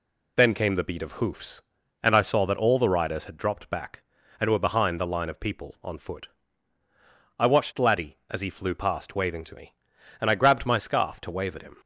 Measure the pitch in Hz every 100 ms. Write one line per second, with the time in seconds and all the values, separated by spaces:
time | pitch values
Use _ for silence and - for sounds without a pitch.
0 | _ _ _ - 120 104 107 92 87 87
1 | 78 - 107 - - - _ _ _ _
2 | 117 107 101 110 95 98 110 127 117 90
3 | 80 78 - 80 104 104 - 87 - -
4 | _ _ _ _ 110 107 90 113 98 85
5 | 90 87 82 78 107 - - - 92 80
6 | - 82 - _ _ _ _ _ _ _
7 | _ _ _ - 123 143 - - 120 98
8 | 76 _ _ 92 95 - 95 85 98 82
9 | - 98 92 82 80 78 73 _ _ _
10 | - - 110 101 135 127 123 117 - 135
11 | 90 - - 90 98 - - -